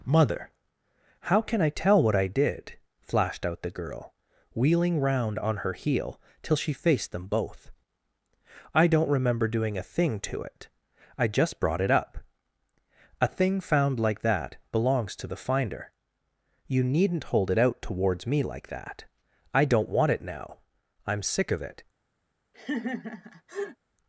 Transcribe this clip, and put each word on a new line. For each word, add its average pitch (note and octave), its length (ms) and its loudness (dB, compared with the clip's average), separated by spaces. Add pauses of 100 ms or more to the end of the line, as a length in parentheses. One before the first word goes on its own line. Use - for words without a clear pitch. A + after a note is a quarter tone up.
"Mother, C3 440 2 (720)
how G3+ 180 2
can G#3+ 200 -2
I D#3 80 4
tell F#3+ 320 4
what A2 140 4
I G2 120 2
did?" B2 500 -2 (240)
flashed F#2+ 440 0
out E2+ 180 -4
the F2 80 -4
girl, D#2+ 420 -10 (400)
wheeling E3 480 2
round B2+ 360 0
on G#2+ 200 -2
her F#2+ 160 -2
heel G#2+ 480 -2 (200)
till - 140 2
she - 160 -4
faced - 400 0
them F2+ 160 -8
both. G#2 420 -4 (1040)
"I E3 140 6
don't D#3 220 2
remember B2 400 2
doing A2 280 -2
a F2 60 -4
thing C3+ 380 -2
to - 200 -6
it. - 280 -14 (480)
I B2 100 0
just B2+ 320 0
brought E2 220 0
it G2 100 2
up. - 280 0 (1000)
A B2+ 80 2
thing F#3+ 320 0
found C#3 400 0
like G#2+ 220 0
that F#2 340 0 (160)
belongs A#2 460 0
to - 100 -8
the F2+ 80 -6
finder. B2+ 560 -4 (720)
You C3 160 2
needn't D#3 540 0
hold G2 160 2
it F#2 60 2
out A#2+ 240 2
towards F#2 460 -2
me C#3+ 140 0
like C#2 280 -8
that. - 340 -12 (500)
I C#3 120 4
don't A#2 240 2
want C3 240 2
it - 80 -2
now; - 380 -12 (460)
I'm G#2 160 -2
sick - 300 -2
of E2 100 -2
it. - 220 -12 (2250)